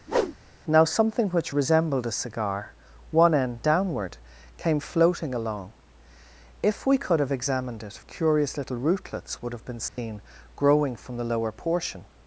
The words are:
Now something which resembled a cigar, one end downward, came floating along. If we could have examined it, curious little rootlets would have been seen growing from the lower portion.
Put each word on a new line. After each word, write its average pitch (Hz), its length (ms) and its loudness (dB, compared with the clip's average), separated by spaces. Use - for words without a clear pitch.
Now 156 140 8
something 214 460 2
which 165 260 -2
resembled 143 540 2
a 113 40 -2
cigar, 104 640 -4
one 165 240 6
end 123 280 0
downward, 156 540 0
came 156 220 0
floating 165 560 2
along. 107 380 -6
If - 260 -2
we 269 100 4
could 175 220 0
have 139 140 0
examined 127 500 -4
it, 104 240 -12
curious 151 500 0
little 131 200 -4
rootlets 135 640 -4
would 120 100 -6
have 117 140 -12
been 120 160 -8
seen 110 400 -8
growing 143 400 4
from 123 220 -10
the 120 80 -2
lower 117 260 0
portion. 165 540 -4